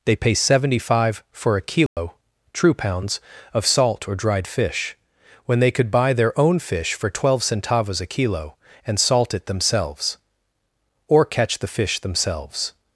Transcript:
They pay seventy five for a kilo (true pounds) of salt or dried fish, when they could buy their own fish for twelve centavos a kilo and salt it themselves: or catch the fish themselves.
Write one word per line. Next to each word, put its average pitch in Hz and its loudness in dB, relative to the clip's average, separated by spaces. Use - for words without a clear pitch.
They 110 4
pay 113 0
seventy 135 2
five 117 0
for 107 0
a 95 -2
kilo - -2
(true 170 4
pounds) 98 -4
of 110 0
salt 123 0
or 101 -2
dried 98 -2
fish, - -4
when 120 2
they 123 6
could 113 0
buy 127 2
their 117 2
own 165 4
fish - -4
for 104 -4
twelve 131 0
centavos 104 -2
a 92 -8
kilo 90 -4
and 107 -2
salt 123 2
it 92 -6
themselves: 90 -2
or 156 6
catch - -2
the - -6
fish - -2
themselves. 85 -6